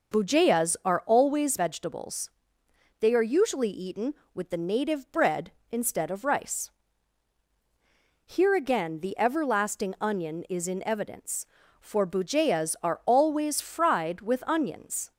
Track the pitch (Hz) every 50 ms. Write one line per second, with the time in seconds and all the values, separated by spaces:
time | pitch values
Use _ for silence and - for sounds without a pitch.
0 | _ _ - 214 208 180 269 311 359 302 185 165 165 165 - - _ 190 175 170
1 | - - 220 240 277 285 277 294 294 285 - - 175 165 - - - 160 151 -
2 | - - - - - - _ _ _ _ _ _ _ _ _ _ _ _ _ _
3 | - 226 240 240 226 214 254 359 440 - - 277 247 208 - - 185 185 175 196
4 | 220 277 294 _ _ _ _ 185 180 _ 180 170 170 175 208 247 294 302 311 285
5 | - _ - 330 294 170 151 147 170 - _ _ _ _ - 233 233 - - 185
6 | 160 147 190 202 247 285 254 - - - - - - - _ _ _ _ _ _
7 | _ _ _ _ _ _ _ _ _ _ _ _ _ _ _ _ _ _ _ _
8 | _ _ _ _ _ _ - - 370 403 392 370 262 - 254 220 170 160 160 156
9 | 156 190 196 - 208 240 262 330 311 262 220 202 208 202 - _ 220 190 190 _
10 | - 214 214 190 165 156 156 170 175 - 185 175 165 180 185 190 - - 220 202
11 | 185 - - - _ - - - - _ _ _ _ _ _ _ _ - - 208
12 | 196 175 196 190 185 - - 302 320 269 180 160 160 160 - - - 170 160 -
13 | _ - 240 262 302 311 285 302 302 302 285 - - - - - 330 330 262 180
14 | 160 165 180 - 214 208 254 254 - - 320 330 285 180 - - - - - -
15 | - - _